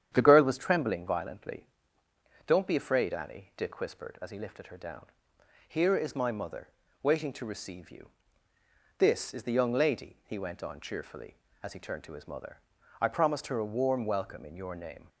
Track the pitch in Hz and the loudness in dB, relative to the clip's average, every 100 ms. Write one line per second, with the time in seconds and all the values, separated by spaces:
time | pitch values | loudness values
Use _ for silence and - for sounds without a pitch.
0 | _ - 127 147 131 127 - 175 117 90 | _ 6 10 10 10 0 0 2 2 -2
1 | 90 87 85 98 - - - _ _ _ | -2 -4 -4 -10 -10 -12 -14 _ _ _
2 | _ _ _ - - 170 190 156 - 131 | _ _ _ -20 2 2 4 -2 2 2
3 | 98 87 78 - 98 - 98 - 92 - | 2 -2 -6 -12 -18 -6 -6 -4 -8 -6
4 | - - 92 101 101 - 95 92 85 69 | -14 -10 -10 -8 -10 -12 -16 -12 -10 -12
5 | - _ _ _ _ _ _ 160 180 185 | -16 _ _ _ _ _ _ 0 2 2
6 | 143 139 123 107 85 - - _ _ _ | 0 -2 -2 -2 -6 -8 -14 _ _ _
7 | 139 156 156 - 113 101 - 90 87 - | 0 2 0 -6 -8 -8 -10 -12 -14 -18
8 | - _ _ _ _ _ _ _ _ _ | -18 _ _ _ _ _ _ _ _ _
9 | 175 104 - 120 117 120 123 123 156 - | 4 4 -4 -8 0 2 2 4 2 0
10 | - - _ 104 92 90 80 73 - 95 | -8 -18 _ -6 -6 -6 -10 -10 -8 -8
11 | - 73 55 - _ _ 87 92 - 82 | -8 -14 -16 -18 _ _ -12 -10 -10 -10
12 | - 76 - 71 - - _ _ _ - | -8 -14 -10 -10 -10 -16 _ _ _ -2
13 | - - 156 147 - 123 107 110 131 131 | -2 4 2 2 -2 -4 -2 0 0 0
14 | 107 101 95 - 73 85 95 87 85 73 | 0 -2 -4 -12 -14 -10 -8 -8 -10 -12
15 | 82 _ | -20 _